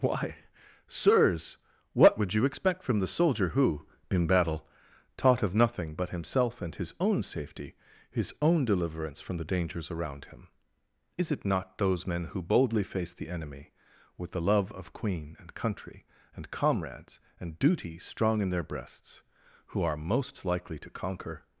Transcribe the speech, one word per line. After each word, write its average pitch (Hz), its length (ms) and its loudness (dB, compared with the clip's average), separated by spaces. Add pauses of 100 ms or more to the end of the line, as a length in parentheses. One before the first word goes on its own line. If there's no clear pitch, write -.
Why, - 360 -2 (500)
sirs, 160 680 4 (360)
what 143 240 8
would 95 160 0
you 107 100 4
expect 175 380 0
from 107 180 0
the 95 80 2
soldier 117 420 2
who, 85 380 0 (220)
in 87 160 4
battle, 82 420 2 (480)
taught 127 280 4
of 92 100 0
nothing 101 400 2
but 90 160 -4
himself 117 500 -2
and 85 140 -6
his - 260 -6
own 202 220 0
safety, - 540 -8 (340)
his - 320 -4
own 160 240 4
deliverance 80 560 -2
from - 160 -4
the 80 80 -4
dangers 85 460 -2
around 78 340 -6
him? - 240 -18 (680)
Is 175 120 0
it 135 140 -4
not 95 320 0
those 95 300 0
men 87 180 -2
who 90 160 -4
boldly 110 400 2
face 90 320 -4
the - 160 -10
enemy 73 440 -8 (440)
with 87 140 -6
the 87 100 -2
love 98 300 2
of 90 220 -12
Queen 80 440 -4
and 85 160 -18
country - 500 -6 (320)
and - 140 -10
comrades 92 720 -2 (200)
and 82 200 -8
duty 87 400 0
strong 110 420 0
in 95 80 0
their 90 140 0
breasts, - 580 -10 (460)
who 98 160 0
are 78 140 0
most 95 460 -2
likely 87 360 -2
to - 100 -14
conquer? 87 560 -6 (160)